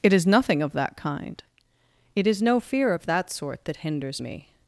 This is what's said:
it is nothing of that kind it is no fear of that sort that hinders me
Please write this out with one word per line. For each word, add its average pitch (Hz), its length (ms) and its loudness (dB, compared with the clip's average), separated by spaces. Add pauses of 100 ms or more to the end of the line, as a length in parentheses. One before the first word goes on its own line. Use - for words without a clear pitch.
it 196 100 6
is 180 120 4
nothing 196 380 4
of 143 100 -4
that - 240 -4
kind - 460 -8 (720)
it 196 100 0
is 202 160 2
no 240 200 4
fear 262 340 0
of 170 140 -4
that 175 260 -2
sort 139 320 -10
that 156 140 -6
hinders 139 420 -6
me 123 320 -12 (180)